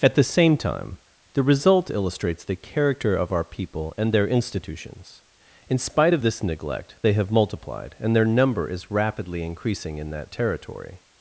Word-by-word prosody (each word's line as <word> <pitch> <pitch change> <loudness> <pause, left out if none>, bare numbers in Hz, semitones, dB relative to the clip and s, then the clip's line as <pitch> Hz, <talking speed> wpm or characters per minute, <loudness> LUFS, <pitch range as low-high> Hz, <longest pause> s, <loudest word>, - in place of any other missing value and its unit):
At 135 - +6
the 140 - +7
same 155 +4 +5
time, - - -5 0.4
the 135 - +2
result 170 +7 +5
illustrates 90 -4 -3
the 95 - -4
character 130 -2 0
of 90 -1 -2
our 85 -2 0
people 80 -2 -8
and 110 +1 +1
their 105 -2 +3
institutions. 105 -10 -5 0.5
In 130 - +2
spite 155 +6 +3
of 155 -7 +3
this 115 -1 -1
neglect 80 -6 -6
they 110 -2 +4
have 105 -1 0
multiplied, 110 -3 -1
and 115 +1 0
their 110 0 +6
number 125 +1 +2
is 90 +2 -9
rapidly 105 -5 -2
increasing 85 -1 -5
in 75 0 -8
that 75 -1 -9
Territory. - - -5
105 Hz, 170 wpm, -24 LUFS, 90-130 Hz, 0.5 s, the